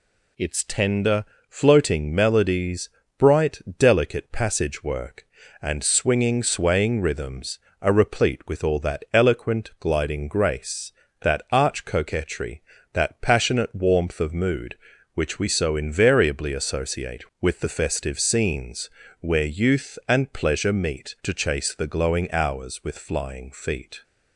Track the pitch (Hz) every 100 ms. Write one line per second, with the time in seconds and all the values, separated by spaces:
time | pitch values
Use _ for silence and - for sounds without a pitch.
0 | _ _ _ - 90 - - - 101 101
1 | 101 104 104 _ _ - 135 147 - 82
2 | 76 85 110 113 98 90 90 87 - _
3 | _ _ 139 151 156 - - - 127 95
4 | 76 - _ - 110 - 76 - 76 64
5 | 62 - _ _ - - 73 73 - -
6 | 127 123 120 120 117 - 85 92 107 120
7 | 87 73 67 65 - - _ _ 101 104
8 | 101 - 104 65 - 80 80 76 73 71
9 | - 110 123 117 - 113 - _ 82 76
10 | 73 73 73 101 98 65 - - - _
11 | _ _ 80 76 - 123 147 - - 87
12 | 78 80 76 - 60 60 _ - _ 87
13 | 76 - - 120 - 123 113 95 92 90
14 | 87 - 80 85 92 73 58 - - _
15 | _ - 80 - 104 - 82 78 76 76
16 | 117 135 78 69 76 69 - 67 67 -
17 | 64 60 - _ 90 - 80 - 76 -
18 | 76 71 - 113 104 71 60 60 - -
19 | - _ 82 80 76 82 120 135 - -
20 | - 127 135 - 78 73 101 101 82 65
21 | - - - 90 82 71 - - 78 80
22 | 82 85 87 82 76 65 64 - 76 -
23 | - 76 67 65 65 - - 67 - -
24 | _ _ _